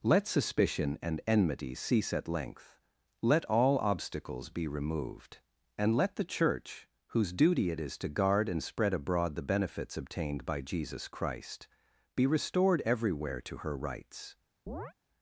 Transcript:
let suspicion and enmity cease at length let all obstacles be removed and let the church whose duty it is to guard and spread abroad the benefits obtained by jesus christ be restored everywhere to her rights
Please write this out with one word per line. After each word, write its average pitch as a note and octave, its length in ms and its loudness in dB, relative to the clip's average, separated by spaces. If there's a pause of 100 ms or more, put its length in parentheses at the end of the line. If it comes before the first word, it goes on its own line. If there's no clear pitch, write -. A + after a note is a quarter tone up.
let E3+ 220 4
suspicion E2+ 720 2
and D#2+ 280 -2
enmity D#2 480 2
cease - 360 0
at D#2+ 160 -2
length D2+ 520 -6 (420)
let C3 240 4
all B2+ 320 4
obstacles D2+ 720 -4
be E2 180 -2
removed C#2+ 760 -4 (360)
and G#2+ 180 2
let E3 200 0
the F3+ 100 -2
church - 640 -2 (220)
whose G#2 220 2
duty A#2+ 380 4
it E2 100 -2
is D2 200 -6
to - 100 -4
guard G2+ 400 2
and E2 140 0
spread G#2 320 0
abroad E2+ 400 0
the D#2 100 -4
benefits F#2+ 520 -2
obtained D2 460 -4
by D2 180 -4
jesus C#2 460 -6
christ - 600 -8 (480)
be B2+ 100 4
restored E3 560 2
everywhere D#2+ 600 0
to - 160 -8
her D2+ 200 -4
rights C2 580 -8 (880)